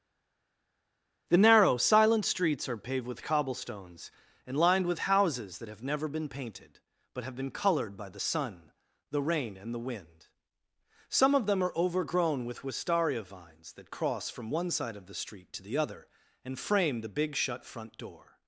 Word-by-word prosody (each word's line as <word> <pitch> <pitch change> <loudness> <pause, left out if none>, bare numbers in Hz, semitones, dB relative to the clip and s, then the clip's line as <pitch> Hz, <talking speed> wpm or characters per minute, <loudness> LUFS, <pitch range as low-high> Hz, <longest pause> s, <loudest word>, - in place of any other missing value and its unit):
The 175 - +6
narrow, 215 - +8
silent 215 - +6
streets 155 -8 0
are 120 - -3
paved 125 +3 -4
with 125 - -8
cobblestones, 120 - -4 0.3
and 130 +2 -7
lined 180 +3 +4
with 175 +2 -1
houses 135 - +2
that 115 - -10
have 110 +2 -14
never 150 +3 -2
been 155 0 -5
painted, 125 -6 -11 0.3
but 125 -2 -7
have 130 -1 -8
been 135 +1 -5
colored 150 - 0
by 100 - -9
the 100 +1 -14
sun, 100 - -3 0.4
the 145 -1 -1
rain, 140 - -1
and 115 +5 -8
the 120 - -5
wind. 85 -11 -9 0.8
Some 270 +2 +5
of 255 -7 +2
them 195 -3 +2
are 180 - -2
overgrown 170 -5 0
with 120 0 -8
wistaria 140 -2 -1
vines 85 -4 -17
that - - -19
cross - - -3
from 115 -2 -9
one 175 +2 -1
side 120 -10 -2
of 95 - -16
the 100 - -16
street 90 +1 -9
to 95 - -8
the 115 +9 -4
other 155 - -3 0.3
and 130 0 -7
frame 170 - +1
the 110 -3 -10
big 150 -1 -1
shut 125 -2 -1
front 115 -2 -12
door. - - -15
135 Hz, 180 wpm, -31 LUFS, 110-170 Hz, 0.8 s, narrow